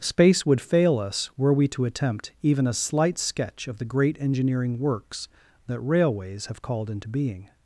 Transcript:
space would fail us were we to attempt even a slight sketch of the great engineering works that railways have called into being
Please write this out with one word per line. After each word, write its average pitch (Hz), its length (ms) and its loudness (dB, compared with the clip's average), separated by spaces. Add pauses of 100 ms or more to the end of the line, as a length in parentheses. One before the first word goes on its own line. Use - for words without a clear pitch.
space 180 440 6
would 135 140 4
fail 170 360 2
us 101 400 -6
were 139 160 4
we 143 140 4
to 127 180 -2
attempt 117 460 -4 (100)
even 139 240 2
a 120 80 0
slight 156 460 -2
sketch - 480 -6
of 117 100 -10
the 127 80 -6
great 139 340 0
engineering 131 600 0
works 131 480 -4 (400)
that 120 120 -4
railways 113 680 -2
have - 160 -10
called 110 260 -4
into 101 180 -8
being 110 440 -6 (140)